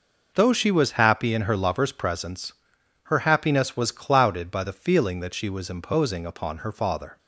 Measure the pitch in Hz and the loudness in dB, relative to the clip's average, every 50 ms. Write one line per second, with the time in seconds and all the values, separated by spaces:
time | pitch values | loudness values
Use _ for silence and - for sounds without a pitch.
0 | _ _ _ _ _ _ _ - 202 254 240 - - 208 190 165 143 - - - | _ _ _ _ _ _ _ 2 4 4 4 2 0 2 4 4 2 2 4 4
1 | 113 110 107 - - 117 113 113 104 101 110 95 95 90 90 - 139 135 - - | 6 6 4 4 0 -2 -2 -2 0 0 0 0 0 0 0 0 -2 -4 -4 -4
2 | - 92 85 - - 87 90 - - - - _ _ _ _ _ _ _ _ _ | -4 -4 -4 -4 -8 -10 -10 -12 -14 -16 -18 _ _ _ _ _ _ _ _ _
3 | _ - 151 135 - 160 156 151 - 156 143 139 127 - - - 120 110 - - | _ -2 -2 0 4 2 2 2 2 2 2 2 0 0 -2 -2 -2 -2 -4 -8
4 | - - 139 135 127 110 87 87 85 87 - 95 95 98 95 _ _ 170 180 175 | -2 2 4 4 4 4 2 -4 -8 -6 -6 -6 -6 -6 -10 _ _ 2 2 2
5 | 117 95 90 90 87 90 - - - 101 95 95 90 - 90 87 85 - - 160 | 2 0 -2 -4 -6 -8 -8 -6 -6 -6 -6 -6 -8 -8 -10 -10 -6 -2 0 0
6 | 156 117 95 85 85 85 - - 101 80 78 80 - 110 101 - 110 95 82 76 | 0 -2 -4 -6 -8 -10 -10 -8 -8 -8 -8 -6 -8 -10 -6 -4 -2 -2 -2 -4
7 | 78 - - _ _ | -8 -14 -18 _ _